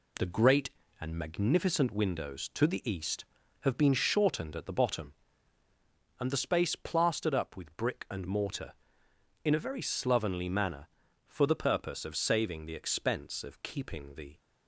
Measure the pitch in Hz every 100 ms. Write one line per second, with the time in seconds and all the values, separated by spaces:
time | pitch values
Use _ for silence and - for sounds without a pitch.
0 | _ - 92 90 120 143 - _ _ _
1 | 80 82 78 78 101 170 185 - 127 104
2 | 101 85 71 69 - - 160 185 123 90
3 | - - - _ _ _ 139 - 147 131
4 | - 208 202 - 78 82 87 92 123 -
5 | 73 _ _ _ _ _ _ _ _ _
6 | _ _ 127 131 - 175 175 - - 165
7 | 170 - 160 135 - - 80 - 117 -
8 | - 98 90 104 101 - - - _ _
9 | _ _ _ _ 156 156 226 269 - -
10 | 127 123 104 90 90 98 98 71 76 _
11 | _ _ _ - 139 156 139 98 - -
12 | - - - 113 107 80 78 80 - -
13 | 131 95 69 - 71 - - 139 131 76
14 | 71 71 71 78 _ _